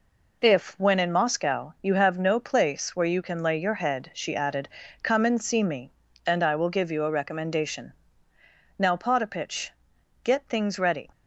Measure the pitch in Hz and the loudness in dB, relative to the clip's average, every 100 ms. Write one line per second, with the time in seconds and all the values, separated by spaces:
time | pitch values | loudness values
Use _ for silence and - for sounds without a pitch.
0 | _ _ _ _ 233 185 - - 196 190 | _ _ _ _ 4 4 2 0 2 4
1 | 175 175 254 - 151 123 135 - 190 190 | 2 2 0 0 0 -2 -4 -6 0 4
2 | 190 180 185 233 - 247 160 139 - - | 4 4 2 0 2 2 2 -2 -8 -2
3 | 170 180 175 170 165 160 190 214 160 131 | 0 0 -4 -4 -2 -2 -2 -2 -2 -2
4 | 131 - - - 143 139 139 - - - | -6 -10 -6 -2 -2 -4 -8 -16 -20 -10
5 | - 220 226 240 - 233 196 135 156 _ | 0 2 2 0 0 0 0 -4 -10 _
6 | _ _ - 175 165 151 170 190 170 151 | _ _ -2 2 2 2 0 0 -2 -2
7 | 151 151 - 160 160 156 151 - 143 - | 0 -2 -4 -6 -2 -2 -4 -8 -14 -20
8 | _ _ _ _ _ _ _ - 190 180 | _ _ _ _ _ _ _ -2 0 0
9 | 240 247 214 180 - - - _ _ _ | 0 0 0 -6 -8 -10 -12 _ _ _
10 | _ _ - 277 _ 226 208 190 180 151 | _ _ 0 0 _ -2 -2 0 0 0
11 | - _ | -8 _